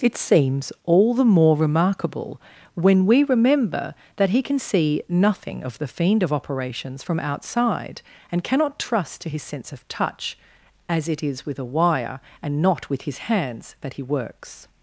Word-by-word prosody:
It 240 -2 +2
seems 135 -2 +2
all 195 +8 +5
the 260 +2 +3
more 165 -9 +6
remarkable 160 +5 -1 0.3
'when 190 +1 +5
we 240 +8 +6
remember 255 - +2 0.2
that 195 -2 +2
he 250 +5 +3
can 280 +1 -1
see 160 - 0
nothing 185 +3 0
of 125 -3 -8
the 150 - -5
fiend 185 - +1
of 155 -4 0
operations 135 -1 -5
from 165 -2 -2
outside, 220 +10 -2 0.3
and 175 0 -1
cannot 285 - 0
trust 220 -8 -2
to 165 - -6
his 155 -1 -6
sense 145 0 -10
of 130 - -14
touch, - - -4 0.5
as 165 -1 -1
it 155 -2 -2
is 140 -4 -5
with 140 -2 -7
a 130 - -5
wire 135 -2 0 0.2
and 145 +2 -3
not 185 -3 +1
with 140 -2 -4
his 145 - -7
hands 165 - -3
that 135 - -9
he 140 - -8
works. 135 -3 -7
165 Hz, 175 wpm, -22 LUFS, 140-205 Hz, 0.5 s, more